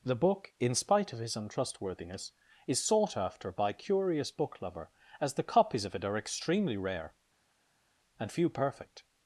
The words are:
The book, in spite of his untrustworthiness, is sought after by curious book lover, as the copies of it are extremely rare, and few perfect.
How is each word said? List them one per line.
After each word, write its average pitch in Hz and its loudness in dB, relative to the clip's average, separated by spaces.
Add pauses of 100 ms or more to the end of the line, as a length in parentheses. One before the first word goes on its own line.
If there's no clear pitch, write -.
The 127 0
book, 175 2
in 123 2
spite 202 2
of 117 -8
his 117 -4
untrustworthiness, 95 -4 (360)
is 135 0
sought 214 2
after 95 -4
by 104 0
curious 185 0
book - -4
lover, 87 -8 (300)
as 143 -2
the 165 -2
copies 208 4
of 92 -6
it 98 -4
are 104 0
extremely 160 0
rare, 92 -4 (1040)
and 110 -4
few - 2
perfect. - -2 (240)